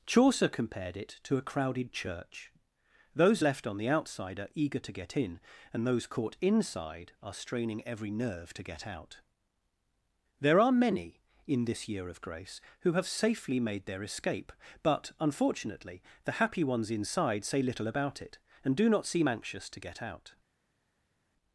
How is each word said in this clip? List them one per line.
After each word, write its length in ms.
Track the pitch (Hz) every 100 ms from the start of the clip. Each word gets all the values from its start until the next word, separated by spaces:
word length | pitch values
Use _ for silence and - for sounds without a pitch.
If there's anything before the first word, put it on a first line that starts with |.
Chaucer 440 | - 226 262 - 160
compared 480 | - 113 107 90 98
it 220 | 107 -
to 140 | - 135
a 40 |
crowded 500 | 131 143 131 127 123
church. 600 | - 110 87 - - - _ _ _ _ _ _
Those 300 | - 180 214
left 260 | 151 135 120
on 120 | 101
the 100 | 113
outside 500 | 156 - - 92 95
are 120 | 101
eager 240 | - 143 135
to 140 | -
get 240 | 95 87 151
in, 240 | 104 85 - - -
and 140 | 117 117
those 200 | 120 -
caught 300 | - 110 -
inside 720 | 185 220 - - 80 82 87 _
are 120 | 107
straining 520 | 92 - 123 117 107 120
every 240 | 113 107
nerve 420 | 104 123 87 87
to 80 | -
get 240 | 92 82 110
out. 340 | 87 80 - _ _ _ _ _ _ _ _ _ _ _ _
There 200 | 143 175
are 120 | 247
many, 480 | 247 240 185 85 _ _ _ -
in 180 | 127
this 240 | 117 110 -
year 200 | 98 90
of 120 | 85
grace, 400 | 95 82 95 - - _
who 120 | 185
have 160 | 170 196
safely 500 | - 220 226 - 127
made 280 | 113 101 101
their 160 | 95
escape, 500 | 101 - 190 104 - - - -
but, 300 | 160 143 - _
unfortunately, 840 | 156 139 277 - 117 95 92 90 - -
the 80 | -
happy 300 | - 220 -
ones 280 | 143 120 107
inside 540 | 110 101 - 151 104
say 180 | - 139
little 240 | 127 117 110
about 340 | 143 139 -
it, 160 | - - _ -
and 120 | 135 135
do 120 | 226
not 180 | 202 -
seem 220 | 175 151
anxious 400 | 110 - 98 -
to 100 | -
get 220 | 90 -
out. 320 | 113 82 - _ _ _ _ _ _ _ _ _ _ _ _